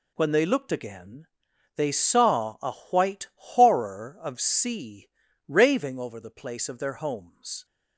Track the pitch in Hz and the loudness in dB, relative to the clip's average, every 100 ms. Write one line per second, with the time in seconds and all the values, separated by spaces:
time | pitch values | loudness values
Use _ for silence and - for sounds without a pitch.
0 | _ - 156 151 165 262 - 160 107 95 | _ -2 2 2 2 0 -2 -6 -6 -14
1 | 90 127 160 _ _ _ _ - 147 143 | -16 -18 -20 _ _ _ _ -4 -2 0
2 | - 240 233 131 110 107 139 - - 180 | 2 4 4 2 -2 -8 -10 -10 -2 0
3 | 196 196 - _ - - 247 156 104 98 | 0 -4 -18 _ -6 6 8 8 -2 -8
4 | 117 180 160 123 - - 240 226 120 101 | -14 -12 -12 -6 -4 -4 -4 -8 -10 -16
5 | _ _ _ _ - 147 262 262 139 131 | _ _ _ _ -2 4 4 4 -4 -8
6 | 123 113 110 - 131 120 - 123 139 131 | -10 -10 -16 -14 -12 -8 -8 -6 -6 -6
7 | 156 113 87 _ - - _ _ _ | -6 -8 -12 _ -16 -16 _ _ _